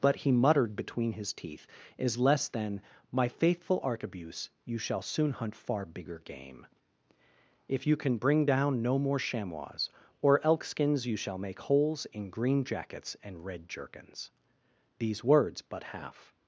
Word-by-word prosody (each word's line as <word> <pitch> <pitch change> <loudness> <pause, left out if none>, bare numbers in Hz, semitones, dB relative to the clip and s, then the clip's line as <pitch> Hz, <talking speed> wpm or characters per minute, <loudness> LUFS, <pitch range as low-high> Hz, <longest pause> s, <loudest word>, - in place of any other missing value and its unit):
But," 140 0 +5
he 140 - +3
muttered 125 -3 +5
between 115 +2 -2
his 105 -2 -4
teeth, 80 -3 -12 0.3
is 125 -2 -1
less 140 +4 +4
than: 105 -3 -4 0.3
my 125 0 +2
faithful 175 +7 +1
arquebuse, 95 -10 -5 0.2
you 115 -1 -4
shall - - -2
soon 155 -1 +1
hunt 115 -6 -5
far 100 -2 -4
bigger 85 0 -11
game. 65 -5 -14 1.0
If 135 0 -2
you 155 0 +5
can 140 -5 0
bring 145 +5 +4
down 140 -2 +3
no 125 +3 +2
more 140 0 +1
chamois 100 - -3 0.3
or 140 0 +7
elk 160 0 +5
skins, 145 -4 +1
you 115 -3 -1
shall 95 -2 -4
make 95 0 -7
holes 150 +2 +2
in 105 -3 -8
green 130 +7 +1
jackets - - -7
and 90 -4 -12
red 85 -3 -9
jerkins." - - -11 0.7
These 110 0 -3
words, 150 +2 +5
but - - -10
half - - -12
120 Hz, 160 wpm, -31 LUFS, 100-140 Hz, 1.0 s, or